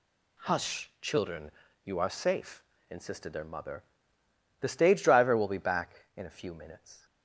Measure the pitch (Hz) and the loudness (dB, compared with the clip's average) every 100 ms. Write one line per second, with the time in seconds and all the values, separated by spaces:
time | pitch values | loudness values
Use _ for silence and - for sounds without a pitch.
0 | _ _ _ _ - 165 - - - _ | _ _ _ _ 0 0 0 -8 -12 _
1 | - - 92 85 76 _ _ _ - 90 | -2 0 0 -6 -12 _ _ _ -6 -2
2 | 95 - 180 185 - - _ _ _ 87 | -2 0 -2 -2 -6 -20 _ _ _ -14
3 | - 95 85 78 80 80 71 71 _ _ | -10 -10 -8 -10 -8 -10 -10 -12 _ _
4 | _ _ _ _ _ _ 135 - 175 196 | _ _ _ _ _ _ -8 2 4 6
5 | 160 127 123 117 98 98 95 90 85 - | 6 6 6 4 2 -2 0 -2 -4 -16
6 | _ - 87 - 92 82 78 80 - - | _ -14 -14 -10 -12 -12 -16 -18 -20 -20
7 | _ _ | _ _